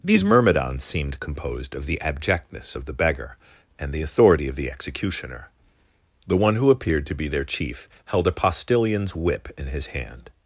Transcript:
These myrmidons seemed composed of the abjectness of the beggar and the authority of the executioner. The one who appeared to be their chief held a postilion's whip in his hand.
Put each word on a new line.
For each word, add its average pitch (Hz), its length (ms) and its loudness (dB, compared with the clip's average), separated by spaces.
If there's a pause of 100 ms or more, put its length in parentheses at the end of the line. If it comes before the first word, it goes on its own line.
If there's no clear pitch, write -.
These 98 220 4
myrmidons 78 580 4
seemed 69 360 -4
composed 64 560 -8
of 67 100 -8
the 80 160 -4
abjectness - 760 -4
of 62 100 -10
the - 80 -10
beggar - 440 -2 (440)
and 71 120 -6
the 78 100 -4
authority 82 440 6
of 65 80 -6
the 69 160 -6
executioner. - 800 -8 (800)
The 92 80 2
one 107 180 4
who 131 160 4
appeared 80 380 2
to - 80 -4
be 76 140 -4
their 69 160 -2
chief - 440 -6 (180)
held 90 200 0
a 87 60 2
postilion's 104 840 0
whip 82 420 -2
in 67 120 -8
his 69 180 -6
hand. 60 420 -12 (160)